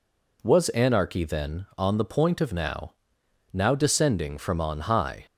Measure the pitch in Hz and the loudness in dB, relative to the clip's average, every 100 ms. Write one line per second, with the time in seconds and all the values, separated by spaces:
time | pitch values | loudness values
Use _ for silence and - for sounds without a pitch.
0 | _ _ _ _ 104 170 170 117 127 113 | _ _ _ _ 4 4 4 0 2 2
1 | 87 95 80 78 73 85 98 - 95 107 | 2 -2 -2 -2 -4 -6 -10 -2 0 0
2 | 107 - 165 175 160 85 76 - - _ | 0 0 0 0 -2 -2 -4 -4 -10 _
3 | _ _ _ _ _ 92 104 139 147 - | _ _ _ _ _ -2 0 2 0 2
4 | 147 95 73 71 - 85 78 76 80 110 | 2 2 -2 -6 -4 -2 -2 -4 -2 0
5 | 71 52 - | -2 -8 -18